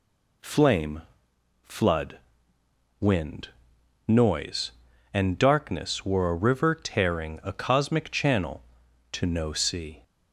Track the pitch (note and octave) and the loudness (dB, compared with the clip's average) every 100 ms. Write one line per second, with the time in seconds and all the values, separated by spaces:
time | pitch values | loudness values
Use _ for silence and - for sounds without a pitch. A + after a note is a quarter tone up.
0 | _ _ _ _ - - D3 F#2 D2+ D#2 | _ _ _ _ -4 4 4 4 0 -8
1 | - _ _ _ _ _ _ - A2 D#2+ | -14 _ _ _ _ _ _ 0 2 2
2 | C#2+ - _ _ _ _ _ _ _ _ | -2 -14 _ _ _ _ _ _ _ _
3 | G2+ F#2 D2+ - - _ _ _ _ _ | 2 2 -2 -12 -16 _ _ _ _ _
4 | - A2+ A2+ D#2 C#2 - - - _ _ | 2 4 4 2 -6 -8 -10 -12 _ _
5 | _ G2+ F#2+ F2 C3 D3 - E2 - - | _ -2 0 2 4 4 0 -8 -6 -6
6 | G2 F#2+ F2+ E2+ A2 C3 D#3+ D#3+ - - | -2 0 0 2 0 2 0 -2 -4 0
7 | F#2 E2 D#2+ D#2+ G2 - - C3+ C#3+ D#3+ | 0 0 -6 -8 -10 -10 0 0 2 -4
8 | - - C#3+ A#2 D#2 C#2+ - _ _ _ | -2 -2 2 2 -2 -8 -18 _ _ _
9 | _ - F2+ E2+ D#2 D2+ - F2+ D#2+ D#2+ | _ -4 -2 -2 -4 -4 -4 -4 -12 -16
10 | _ _ _ | _ _ _